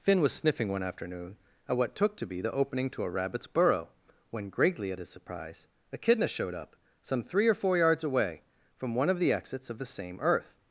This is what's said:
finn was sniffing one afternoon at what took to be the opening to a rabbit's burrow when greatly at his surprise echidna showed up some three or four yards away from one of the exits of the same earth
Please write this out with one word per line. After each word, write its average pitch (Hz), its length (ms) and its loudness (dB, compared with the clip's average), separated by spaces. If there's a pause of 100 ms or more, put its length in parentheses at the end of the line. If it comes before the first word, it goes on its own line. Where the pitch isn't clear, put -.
finn 196 180 4
was 151 140 4
sniffing 143 340 0
one 98 140 -2
afternoon 90 560 -8 (320)
at 131 80 2
what 120 180 0
took 208 220 0
to - 80 -6
be 92 160 -6
the 104 100 0
opening 131 380 0
to 117 140 -4
a 92 60 -2
rabbit's 95 360 -2
burrow 123 440 2 (420)
when 104 180 -6
greatly 127 420 0
at 92 60 -4
his 90 120 -10
surprise 85 580 -12 (260)
echidna 226 340 2
showed 92 280 -4
up 80 200 -10 (260)
some 127 220 0
three 208 240 0
or 226 60 4
four 185 240 2
yards 165 260 4
away 120 380 0 (360)
from 117 180 -4
one 135 140 4
of 180 100 0
the 165 120 4
exits 113 380 -2
of 113 80 -6
the 131 80 -8
same 90 340 -10
earth - 360 0 (140)